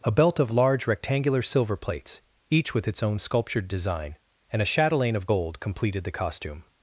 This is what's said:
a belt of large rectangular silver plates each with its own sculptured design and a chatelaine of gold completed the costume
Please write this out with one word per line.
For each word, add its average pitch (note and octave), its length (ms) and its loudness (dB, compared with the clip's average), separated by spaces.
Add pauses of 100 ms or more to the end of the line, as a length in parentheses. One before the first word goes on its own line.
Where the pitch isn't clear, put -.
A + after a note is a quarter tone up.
a - 60 2
belt D3+ 300 4
of C3 100 2
large B2+ 380 2
rectangular C3+ 560 0
silver G#2+ 340 0
plates - 440 -6 (280)
each D#3+ 240 2
with A2 140 0
its G#2+ 160 -2
own G#2 160 0
sculptured A2+ 480 -2
design F2 480 -2 (360)
and G#2+ 80 0
a G#2 60 2
chatelaine C#3+ 500 2
of F#2+ 120 -4
gold F2 340 0
completed G2 460 -4
the F#2 80 -6
costume E2 500 -6 (200)